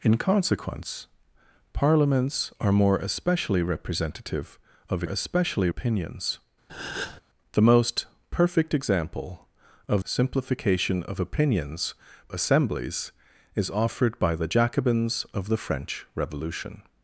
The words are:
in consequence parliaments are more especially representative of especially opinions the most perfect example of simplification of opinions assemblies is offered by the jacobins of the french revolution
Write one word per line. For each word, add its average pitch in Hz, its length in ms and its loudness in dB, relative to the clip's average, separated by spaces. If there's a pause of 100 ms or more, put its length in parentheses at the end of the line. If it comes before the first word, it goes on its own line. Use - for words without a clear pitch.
in 113 140 6
consequence - 880 -2 (640)
parliaments 143 840 2
are 104 120 4
more 98 260 6
especially 101 640 0
representative 82 960 -4 (320)
of 87 160 0
especially 90 640 0
opinions 87 720 -4 (1160)
the 110 160 6
most 120 380 4 (240)
perfect 175 440 2
example 87 720 -2 (380)
of 95 180 0
simplification 104 1000 0
of 98 160 -6
opinions 87 760 -2 (400)
assemblies 92 800 0 (420)
is 98 160 -2
offered 113 480 0
by 85 160 2
the 82 140 -2
jacobins 117 840 0
of 98 140 -4
the 107 120 0
french - 460 -6 (100)
revolution 76 680 -6 (200)